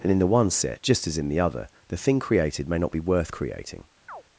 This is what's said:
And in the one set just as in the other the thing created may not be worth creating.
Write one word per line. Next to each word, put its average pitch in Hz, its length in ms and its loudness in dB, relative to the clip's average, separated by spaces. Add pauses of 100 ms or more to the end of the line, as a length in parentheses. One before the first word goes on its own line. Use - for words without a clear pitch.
And 92 100 2
in 95 80 6
the 92 80 4
one 110 220 4
set - 320 -2
just - 260 0
as 78 100 -4
in 73 120 -2
the 76 100 0
other 62 280 0 (220)
the 92 80 -6
thing 135 220 2
created 78 480 0
may 85 120 0
not 85 120 0
be 80 80 -4
worth 85 320 0
creating. - 600 -10 (500)